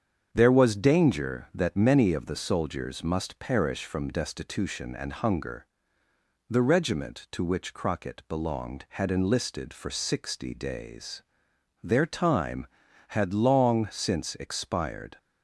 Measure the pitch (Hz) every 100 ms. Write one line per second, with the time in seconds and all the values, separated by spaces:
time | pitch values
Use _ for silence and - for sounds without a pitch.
0 | _ _ _ - 120 127 127 101 139 170
1 | 156 76 65 64 - 92 87 98 113 143
2 | 101 76 62 76 - 92 76 71 62 -
3 | 82 90 - - - 123 76 64 - 78
4 | 71 82 76 - - - 92 - 62 62
5 | 69 - 113 87 64 58 _ _ _ _
6 | _ _ _ _ _ 117 123 180 156 82
7 | 65 64 - - 87 90 - - 101 87
8 | - - _ 80 80 67 62 67 - -
9 | 98 92 92 120 - 71 65 - 73 -
10 | - 147 - - 62 60 69 60 57 57
11 | - - _ _ _ _ _ _ 85 120
12 | 160 - 208 120 64 64 64 _ _ _
13 | _ 110 95 104 120 135 123 113 107 -
14 | - 85 - - - - - 90 76 52
15 | 53 - _ _